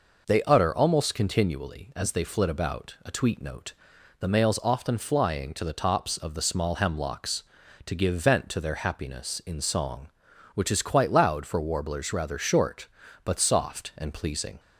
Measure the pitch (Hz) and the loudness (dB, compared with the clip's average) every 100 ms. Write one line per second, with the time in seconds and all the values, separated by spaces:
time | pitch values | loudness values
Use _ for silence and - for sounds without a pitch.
0 | _ _ - 104 - 143 85 - 151 156 | _ _ 2 2 6 6 6 4 4 4
1 | - - 98 - 95 69 69 - - - | 0 0 2 4 2 0 -8 -14 -14 -4
2 | 92 90 82 - 92 78 82 - - - | -2 -2 -2 0 0 0 -2 -4 -12 -16
3 | - - 123 - 71 64 - - - - | -12 0 0 0 -8 -10 -14 -18 -20 -20
4 | - _ 92 110 113 104 117 127 - 117 | -20 _ 2 4 4 4 0 0 0 -4
5 | - 147 104 73 69 - 80 - 95 92 | 0 2 2 0 -6 -6 -6 0 0 0
6 | - - 82 78 - 90 85 85 98 78 | -2 -6 -6 -4 -2 0 -2 0 0 0
7 | 67 - - - - _ - - - 85 | -6 -6 -6 -8 -8 _ -20 -18 -8 0
8 | 95 87 135 117 - - 78 76 95 - | 0 4 4 4 0 -6 -4 -2 -4 -4
9 | 69 64 - - - 78 - 90 67 64 | -10 -10 -8 -8 -8 -6 -2 -2 -2 -8
10 | 71 _ _ - - - 95 101 - 143 | -16 _ _ -20 -8 -4 0 0 2 2
11 | 110 120 92 76 - 87 78 78 73 73 | 4 4 2 0 -4 -4 -2 -2 -2 -6
12 | - 90 78 73 - 165 78 - - _ | -4 -4 -4 -4 2 4 2 -2 -20 _
13 | - - - 90 - 104 73 - - - | -20 -8 -4 0 4 2 2 -10 -16 -10
14 | 76 - 82 73 - 50 _ | -10 -4 -6 -4 -8 -12 _